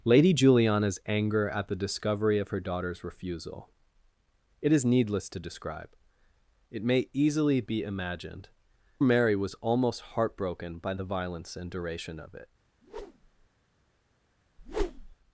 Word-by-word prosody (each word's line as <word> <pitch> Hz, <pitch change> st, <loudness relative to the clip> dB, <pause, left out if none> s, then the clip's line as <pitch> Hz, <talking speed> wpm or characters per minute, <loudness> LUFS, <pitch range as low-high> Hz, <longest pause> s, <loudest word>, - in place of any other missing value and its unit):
Lady 145 Hz, +11 st, +8 dB
Juliana's 115 Hz, -, +5 dB
anger 105 Hz, 0 st, +1 dB
at 100 Hz, -1 st, -4 dB
the 100 Hz, -, -3 dB
discovery 105 Hz, +2 st, 0 dB
of 100 Hz, -, -5 dB
her 100 Hz, -, -3 dB
daughter's 90 Hz, -1 st, -5 dB
refusal 85 Hz, -2 st, -10 dB, 0.9 s
it 150 Hz, -, +3 dB
is 150 Hz, -4 st, +5 dB
needless 120 Hz, -6 st, +2 dB
to -, -, -9 dB
describe -, -, -10 dB, 0.8 s
it -, -, -8 dB
may 125 Hz, +1 st, +2 dB
easily 145 Hz, -1 st, +3 dB
be 110 Hz, -2 st, -3 dB
imagined; 90 Hz, -4 st, -8 dB, 0.5 s
Mary 120 Hz, -5 st, +5 dB
was 100 Hz, -1 st, -4 dB
almost 120 Hz, +1 st, +1 dB
heartbroken 90 Hz, -7 st, -4 dB
by 95 Hz, +2 st, -4 dB
the 95 Hz, 0 st, -7 dB
violence 90 Hz, -3 st, -6 dB
and 90 Hz, -1 st, -10 dB
duration 85 Hz, -2 st, -7 dB
of -, -, -16 dB
it. -, -, -17 dB
105 Hz, 120 wpm, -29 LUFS, 90-120 Hz, 0.9 s, Lady